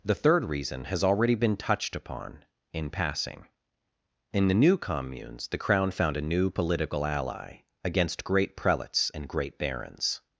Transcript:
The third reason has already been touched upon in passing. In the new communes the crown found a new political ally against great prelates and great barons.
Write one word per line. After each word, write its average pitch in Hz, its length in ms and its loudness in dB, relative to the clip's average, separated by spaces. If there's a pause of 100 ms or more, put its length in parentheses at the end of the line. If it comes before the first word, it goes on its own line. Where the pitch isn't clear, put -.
The 104 120 2
third 156 300 2
reason 69 400 -4
has 90 180 0
already 107 320 6
been 107 200 2
touched - 400 -2
upon 58 480 -10 (280)
in 80 180 -4
passing. - 580 -4 (840)
In 98 160 4
the 95 60 4
new 151 240 6
communes 64 720 -6
the - 100 -6
crown 95 340 2
found 78 260 0
a 76 120 -2
new 90 240 2
political 78 520 0
ally 69 600 -6 (200)
against 87 400 0
great 98 320 0
prelates - 580 0
and 73 140 -6
great 71 300 -4
barons. 62 600 -6 (200)